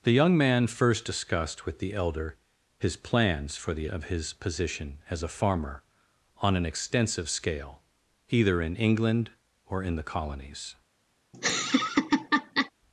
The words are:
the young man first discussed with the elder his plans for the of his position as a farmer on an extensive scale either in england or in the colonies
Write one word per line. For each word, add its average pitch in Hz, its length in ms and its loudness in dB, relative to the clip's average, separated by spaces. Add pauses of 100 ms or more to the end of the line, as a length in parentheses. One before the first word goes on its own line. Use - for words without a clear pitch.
the 120 80 4
young 156 240 6
man 127 300 4
first 117 400 2
discussed - 600 -4
with - 140 -6
the 98 140 -6
elder 80 440 -4 (400)
his 92 180 -2
plans 82 600 0
for - 160 -4
the 78 160 -4
of 92 160 -6
his 82 280 -4
position 80 640 -6 (140)
as 85 100 -4
a 85 60 -4
farmer 80 560 0 (560)
on 101 160 4
an 87 100 2
extensive 92 640 -2
scale 71 520 -6 (480)
either 98 300 4
in 85 160 0
england 110 540 2 (380)
or 95 160 -4
in 87 140 -2
the 80 60 -6
colonies 71 720 -8 (2250)